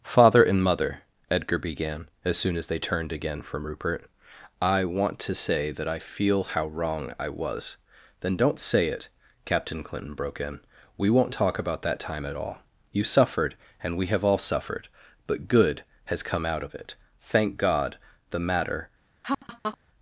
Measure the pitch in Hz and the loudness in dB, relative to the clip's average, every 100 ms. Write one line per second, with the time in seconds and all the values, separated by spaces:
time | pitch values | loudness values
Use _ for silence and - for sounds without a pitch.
0 | - - 113 120 101 95 92 85 76 - | 4 8 10 10 6 4 2 2 -2 -4
1 | _ _ _ 90 80 85 - 73 78 76 | _ _ _ -2 0 -2 -2 -4 -6 -6
2 | 78 _ 90 85 95 85 - 82 - 85 | -12 _ 0 2 2 0 -2 -4 -2 -4
3 | 80 80 78 76 - 76 76 76 85 82 | -4 -6 -6 -6 -8 -8 -8 -6 -4 -4
4 | - _ - - - _ 92 95 92 92 | -8 _ -20 -20 -20 _ 0 2 0 0
5 | 98 - - 92 - 80 73 73 76 82 | -2 -2 -4 -2 0 0 -2 -4 -6 -6
6 | - - 101 98 92 82 78 78 82 78 | -10 -2 2 2 0 -4 -4 -2 -2 -2
7 | 64 - 73 78 76 55 - - _ - | -6 -6 -8 -4 -4 -4 -8 -10 _ -20
8 | - _ 95 90 131 - - 110 82 - | -20 _ -4 2 0 2 2 4 2 -2
9 | - _ _ _ - 85 - 80 76 - | -10 _ _ _ -2 -2 -2 -8 -8 -10
10 | 76 71 71 - 73 71 _ - - - | -8 -6 -6 -4 -8 -8 _ -20 -20 -2
11 | 98 123 120 - 98 - 87 78 85 - | 4 4 2 0 0 0 -4 -2 -2 -4
12 | - 78 71 71 98 - _ _ _ 101 | -4 -6 -6 -6 -8 -10 _ _ _ -2
13 | 104 - 123 - 76 - - _ 87 87 | 4 4 4 2 -2 -4 -20 _ -6 -2
14 | 92 104 101 98 - - - - - _ | 0 2 4 4 2 -2 -4 -10 -10 _
15 | - _ - - 90 117 87 71 - _ | -20 _ -4 -4 4 4 4 0 -12 _
16 | - 90 - 85 82 78 - - - - | -4 -4 -2 -2 -2 -4 -6 -10 -14 -18
17 | _ _ - 113 107 - 98 78 65 - | _ _ 0 2 2 0 0 2 -2 -8
18 | - _ _ 85 85 90 80 - - _ | -20 _ _ -4 0 -2 -2 -6 -8 _
19 | _ _ - 269 - - 214 214 _ _ | _ _ -8 -8 -8 -10 -10 -10 _ _